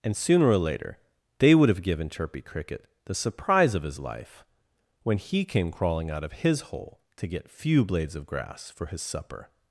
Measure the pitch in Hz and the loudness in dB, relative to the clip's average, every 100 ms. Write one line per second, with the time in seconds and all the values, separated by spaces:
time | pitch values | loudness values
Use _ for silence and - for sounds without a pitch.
0 | 107 107 - 175 143 101 80 73 - - | -4 -4 2 4 6 4 2 -4 -10 -14
1 | _ _ _ _ 143 160 139 95 92 78 | _ _ _ _ 6 8 8 4 0 -2
2 | 78 - 80 67 - 82 73 - _ _ | -4 -6 -8 -8 -10 -10 -8 -12 _ _
3 | - 95 120 - - 190 160 98 73 69 | -8 -4 -4 -6 0 4 4 2 -4 -8
4 | 65 57 - - _ _ _ _ _ _ | -10 -12 -14 -20 _ _ _ _ _ _
5 | 117 101 - 190 185 104 85 - 90 82 | -2 -2 -2 -4 0 -2 -2 -2 -2 -2
6 | 82 76 78 - 165 151 - 73 - _ | -4 -6 -8 -4 -2 -2 -4 -12 -12 _
7 | _ - 90 85 - - 151 156 101 87 | _ -12 -8 -8 -10 -8 2 2 2 0
8 | 76 78 73 69 - - - - 82 80 | -2 -8 -8 -8 -8 -14 -18 -10 -10 -8
9 | - 78 - - - _ _ | -8 -10 -10 -16 -16 _ _